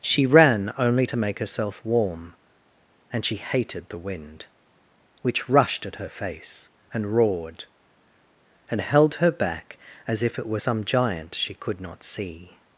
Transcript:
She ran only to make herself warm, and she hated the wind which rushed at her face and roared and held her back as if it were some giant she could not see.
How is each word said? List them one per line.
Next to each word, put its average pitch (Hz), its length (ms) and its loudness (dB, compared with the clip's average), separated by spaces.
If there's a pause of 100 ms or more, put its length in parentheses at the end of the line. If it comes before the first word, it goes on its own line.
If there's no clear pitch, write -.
She - 240 2
ran 127 520 6
only 123 280 4
to 120 120 -4
make 104 220 -2
herself 104 460 -6
warm, 92 500 -2 (800)
and 113 120 -4
she 107 120 -4
hated 95 520 -4
the 87 100 -10
wind 80 480 -10 (720)
which - 280 -2
rushed 131 360 4
at 98 120 -10
her 92 120 -8
face - 600 -10 (240)
and 107 220 -4
roared 87 500 2 (1040)
and 107 100 -2
held 147 340 4
her 170 160 2
back 87 480 -4 (280)
as 113 160 -2
if 117 160 -2
it - 80 -8
were 107 140 -4
some 110 280 -2
giant 101 520 -2
she - 180 -6
could 95 260 -6
not 87 240 -12
see. 90 540 -10 (200)